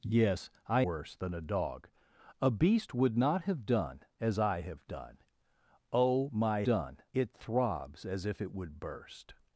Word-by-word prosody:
Yes, 110 -4 +3 0.2
I 125 +4 +4
worse 80 - -2
than 90 -1 -5
a 85 - -5
dog; 80 - -3 0.5
a 135 - +5
beast 190 - +3
would 125 -2 +3
not 150 +9 +4
have 175 - -2
done 80 - 0 0.2
as 110 -2 0
I 105 -5 +2
have - - -11
done! - - -11 0.7
Oh! 130 +3 +4
my 110 -1 +2
done... 90 - +1
it 130 -4 0
throbs 100 - -2
as 95 0 -4
if 105 -1 -3
it 100 -2 -5
would 80 -6 -9
burst." - - -11
110 Hz, 165 wpm, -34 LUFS, 90-125 Hz, 0.7 s, a